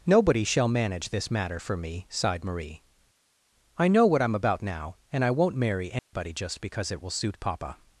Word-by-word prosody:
"Nobody 180 - +6
shall 125 +3 +3
manage 110 -8 -1
this 105 -3 -3
matter 90 -7 -2
for 100 +3 -4
me," 85 +2 -9
sighed 90 -7 -1
Marie. 85 -4 -7 1.0
"I 170 - +4
know 220 +5 +8
what 155 -11 +5
I'm 115 -3 +2
about 105 - +1
now, 90 -4 -7 0.2
and 135 -3 0
I 125 - +4
won't 175 +7 +3
marry 100 -8 -1
anybody 90 -9 -7
just 80 - -6
because - - -5
it - - -7
will 95 - -10
suit 90 +3 -3
papa." - - -6
105 Hz, 195 wpm, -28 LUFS, 90-125 Hz, 1.0 s, know